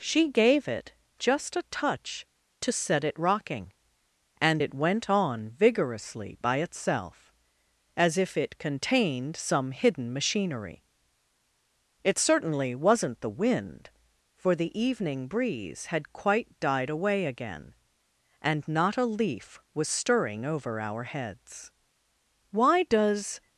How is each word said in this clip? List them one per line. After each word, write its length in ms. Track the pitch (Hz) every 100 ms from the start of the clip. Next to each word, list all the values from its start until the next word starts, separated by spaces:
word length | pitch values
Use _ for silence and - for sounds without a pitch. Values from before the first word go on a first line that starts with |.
She 280 | - 302 320
gave 380 | 240 226 294 147
it 260 | 113 - _ _ _
just 360 | - 285 -
a 60 | 359 -
touch 560 | - 285 139 - - - _ _ _
to 100 | -
set 320 | - - 151
it 160 | 147 -
rocking, 520 | 170 208 - 127 90 _ _ _ _ _ _ _
and 220 | 156 156
it 120 | 147
went 360 | 135 160 214 -
on 420 | 202 170 117 110
vigorously 880 | 120 220 226 139 113 - 117 98 101
by 180 | 120 135
itself, 760 | 170 - - 135 87 - _ _ _ _ _ _ _ -
as 200 | 175 160
if 200 | 185 -
it 220 | 139 -
contained 760 | 156 139 - 262 196 127 135
some 380 | 165 - 156 131
hidden 400 | 127 247 165 120
machinery. 720 | 131 - 214 190 123 101 - _ _ _ _ _ _ _ _ _ _ _ _
It 120 | 190 190
certainly 600 | - 320 160 147 131 123
wasn't 420 | 170 233 151 117
the 100 | 117
wind, 600 | 104 226 185 95 65 - _ _ _ _ _
for 180 | 185
the 240 | 170 165 214
evening 480 | 247 247 175 135 131
breeze 600 | 208 254 131 92 65 -
had 260 | 160 147
quite 340 | - 202 214 - _
died 280 | 151 135 131
away 360 | 151 202 202
again, 500 | 165 120 117 78 65 - _ _ _ _ _ _
and 260 | - 156 151
not 280 | 156 180 233
a 80 |
leaf 540 | 247 214 208 104 - - _
was 140 | 147 151
stirring 560 | - - 240 135 104
over 340 | 131 156 123 110
our 240 | 107 110
heads. 720 | 120 147 117 - - - - _ _ _ _ _ _ _ _
"Why 340 | 202 262 349
does 560 | 339 220 208 208 202 - _